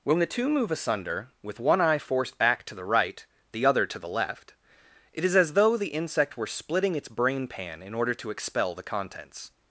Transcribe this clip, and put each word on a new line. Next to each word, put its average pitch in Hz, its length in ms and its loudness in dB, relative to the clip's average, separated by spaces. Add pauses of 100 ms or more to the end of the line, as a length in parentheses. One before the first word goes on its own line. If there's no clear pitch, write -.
When 151 140 2
the 175 80 2
two 240 240 -2
move 269 220 0
asunder, 104 580 -4 (140)
with 104 160 -8
one 151 200 4
eye 160 200 4
forced 127 400 -2
back 117 260 4
to - 80 -12
the 95 120 -10
right, 98 380 2 (280)
the 117 160 2
other 123 180 6
to 92 140 -10
the 82 80 -8
left, - 480 -4 (580)
it 160 100 -4
is 180 120 0
as 165 180 4
though 214 240 4
the 202 120 -4
insect 156 460 -2
were 113 120 -4
splitting 180 480 -2
its 143 120 -6
brain 127 400 -2
pan 85 360 -10
in 101 100 -10
order 117 220 0
to 113 160 -8
expel 101 420 -2
the 87 80 -10
contents. 92 680 -8 (180)